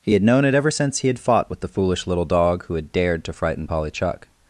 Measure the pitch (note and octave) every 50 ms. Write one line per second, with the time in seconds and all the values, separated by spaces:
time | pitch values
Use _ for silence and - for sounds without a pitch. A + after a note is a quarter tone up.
0 | _ - G#2+ G2 G2 A2+ B2 C3+ C#3 C#3 C3 C#3+ C#3+ D#3 D3 - D3 C#3 - -
1 | - C3 B2 - - - A#2 G2+ - - F#2 - - F2+ - F#2+ F#2+ F#2 F2+ -
2 | - F#2+ F2+ F2 F2 D2+ F#2 F2 E2+ F2 F2+ F2 - - F2 D#2+ D#2 - - F2+
3 | F2+ F2+ E2+ E2 - - D2+ - E2+ E2 D2+ - D#2+ - E2+ D#2+ D#2 D#2 - -
4 | F#2+ F2 - - - _ _ _ _